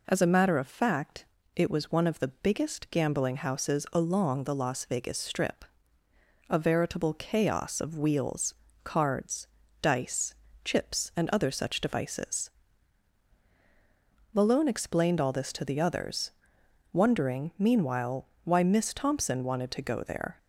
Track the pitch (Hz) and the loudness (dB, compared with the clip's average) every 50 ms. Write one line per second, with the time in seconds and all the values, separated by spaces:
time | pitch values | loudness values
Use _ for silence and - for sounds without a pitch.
0 | _ - 190 190 185 170 180 185 190 190 170 131 127 - - - 247 240 170 135 | _ 0 2 4 4 6 6 6 6 4 4 2 0 -2 -2 0 0 2 2 0
1 | 147 _ _ - - _ _ _ _ _ _ - 175 - - 151 - - - 147 | -2 _ _ -18 -18 _ _ _ _ _ _ 0 0 2 0 -2 -2 0 0 2
2 | 131 170 156 - - 135 - _ - 185 208 - 311 302 - - - _ - 170 | 2 2 0 0 -4 -4 -4 _ 0 0 0 2 -2 -4 -4 -10 -12 _ -2 0
3 | 156 151 143 143 131 131 127 139 - 143 131 139 - - 143 147 139 - - 170 | 0 2 2 0 0 0 -2 -2 -4 -4 -4 -2 -2 0 0 -2 -2 -2 0 0
4 | 170 165 180 208 196 147 127 143 131 143 143 139 127 127 131 - - _ 131 120 | 0 2 2 2 2 0 0 -2 -2 -4 -2 -2 -2 -4 -4 -6 -6 _ -6 -4
5 | - - - - - - - - 156 - - _ - - _ _ _ _ _ _ | -4 -6 -8 -6 -8 -6 -2 -2 -2 -2 -4 _ -20 -20 _ _ _ _ _ _
6 | _ _ _ _ _ _ _ _ _ - 147 160 156 165 165 165 170 170 - 175 | _ _ _ _ _ _ _ _ _ -2 -2 2 2 4 4 4 2 0 0 -2
7 | 165 156 156 - - - - 220 214 151 92 - - - - - - 151 165 156 | -2 -2 -2 -4 -6 -2 0 2 2 2 2 0 -4 -6 -6 -6 -6 -6 -4 0
8 | 143 151 147 139 120 - - - - - - _ - - _ _ _ - - 165 | 0 2 2 2 0 -2 -4 -6 -6 -8 -8 _ -20 -20 _ _ _ -4 0 0
9 | 151 139 131 - - - - - - _ _ _ _ _ _ _ - 160 135 123 | 0 0 0 -4 -6 -8 -10 -10 -10 _ _ _ _ _ _ _ 0 2 2 2
10 | 143 - - - - - - - - - - - _ - - 220 - - - - | -2 -6 -4 -4 -4 -4 -6 -16 -20 -20 -20 -12 _ 0 0 0 0 0 -6 -6
11 | - - _ 170 165 - - 160 - 135 - - - - - - - 147 - - | -6 -4 _ -2 -2 0 0 0 0 -2 -2 -4 -6 -6 -4 -4 -4 -4 -4 -4
12 | - - - - - - - - - - _ _ _ _ _ _ _ _ _ _ | -6 -6 -6 -8 -8 -6 -6 -8 -8 -10 _ _ _ _ _ _ _ _ _ _
13 | _ _ _ _ _ _ _ _ _ _ _ _ _ _ _ _ _ _ _ _ | _ _ _ _ _ _ _ _ _ _ _ _ _ _ _ _ _ _ _ _
14 | _ _ _ _ _ _ - 202 208 214 247 277 320 285 220 - - - - 170 | _ _ _ _ _ _ 0 2 4 4 4 4 2 2 0 -2 -6 0 2 2
15 | 170 175 175 160 143 131 131 135 135 - - - 147 135 135 143 165 175 - - | 4 4 2 2 2 0 0 -2 -6 -6 -8 -8 -6 -4 -2 0 0 0 -2 -4
16 | 50 - - - - - _ _ _ _ _ _ _ _ _ _ _ _ - 165 | -8 -6 -6 -8 -8 -8 _ _ _ _ _ _ _ _ _ _ _ _ 2 4
17 | 202 247 240 190 139 131 127 131 143 165 _ - 196 226 247 233 165 127 127 127 | 4 4 4 2 2 -2 -2 -4 -6 -8 _ 0 2 4 4 4 2 2 0 -2
18 | 120 123 131 131 - _ _ _ _ 165 175 180 175 180 196 220 220 - - - | -2 -2 -4 -6 -8 _ _ _ _ 2 4 4 6 6 4 4 2 -2 -6 -2
19 | - 277 302 285 - - 127 127 127 127 131 127 127 127 - - 135 - 117 - | -2 0 0 0 0 -2 -2 -2 -2 -2 -2 -2 -4 -6 -6 -8 -4 -4 -4 -4
20 | - - - - - - - _ _ | -4 -6 -6 -6 -6 -8 -8 _ _